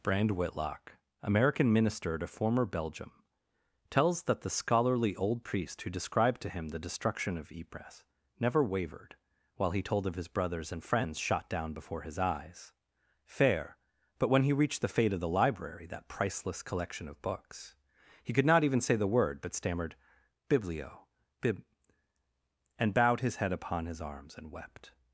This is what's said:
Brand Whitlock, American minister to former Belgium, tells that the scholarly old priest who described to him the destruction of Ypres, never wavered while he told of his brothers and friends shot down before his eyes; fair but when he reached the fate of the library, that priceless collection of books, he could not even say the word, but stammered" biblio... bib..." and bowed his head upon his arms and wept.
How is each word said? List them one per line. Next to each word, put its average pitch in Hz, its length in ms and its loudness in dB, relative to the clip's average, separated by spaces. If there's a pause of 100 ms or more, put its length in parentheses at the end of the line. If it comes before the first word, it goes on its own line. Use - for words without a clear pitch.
Brand 98 280 2
Whitlock, 80 640 -4 (240)
American 123 500 4
minister 107 460 2
to 78 80 -2
former 117 400 0
Belgium, 80 580 -8 (680)
tells 170 320 2
that - 180 0
the - 80 -6
scholarly 117 680 2
old 113 280 0
priest - 400 -4
who 90 80 -6
described 113 500 2
to 95 80 -6
him 82 220 -4
the 78 100 -6
destruction 87 560 -4
of 78 160 -8
Ypres, - 540 -14 (340)
never 120 240 2
wavered 92 520 -4 (400)
while 90 160 0
he 95 100 0
told 101 240 0
of 90 80 -2
his 87 140 -6
brothers 85 440 -4
and 85 100 -8
friends 95 360 -2
shot - 320 -2
down 80 240 -4
before 80 280 -8
his 82 160 -10
eyes; 85 540 -4 (540)
fair 92 500 2 (420)
but 120 120 0
when 135 140 4
he 143 100 2
reached 143 260 0
the 107 80 0
fate 110 240 2
of 90 80 -2
the 85 80 -2
library, 92 580 0
that 85 220 -12
priceless - 540 -4
collection - 440 -6
of 71 140 -12
books, - 560 -10 (480)
he - 80 -4
could 131 140 2
not 160 180 6
even 135 160 4
say 120 160 2
the 104 100 2
word, 98 360 2
but - 120 -8
stammered" 87 420 -4 (520)
biblio... 85 600 -2 (340)
bib..." 107 200 0 (1160)
and 107 160 2
bowed 120 260 4
his 123 160 -2
head 98 160 -2
upon 85 320 -4
his 82 160 -8
arms 73 380 -12
and 78 120 -14
wept. - 420 -16 (220)